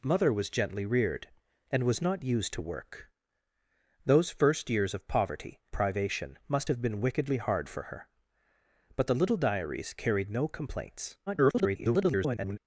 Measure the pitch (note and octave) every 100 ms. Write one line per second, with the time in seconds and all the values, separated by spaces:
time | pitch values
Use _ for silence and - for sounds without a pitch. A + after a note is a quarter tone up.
0 | C3+ F#3 E3+ G#2 G2 - G2 G2 G2+ B2
1 | G2+ C#2 - - _ _ _ C3 B2 A2+
2 | F3 F#3+ C3 A#2+ G2 - E2 D2 - -
3 | - _ _ _ _ _ _ _ _ _
4 | C3+ C#3+ F3 - D3 D#3 - A2 G2 F#2+
5 | - A#2+ G2 D2 - - _ - G2+ G2
6 | G2 - C2+ C2+ - C#3 - B2 A#2+ G#2
7 | B2+ - C#3 B2+ A2 F#2 C#2+ - - C2+
8 | - _ _ _ _ _ _ _ _ -
9 | B2+ B2+ F#3 A3 C3 G2+ D#2+ B1+ - -
10 | B2 G2+ G2 A2 D3+ - C#3+ - - -
11 | - - - G3+ C3+ - G3 G3 A2+ A#2
12 | F#3+ G2+ C3 A#2 F#2+ G2+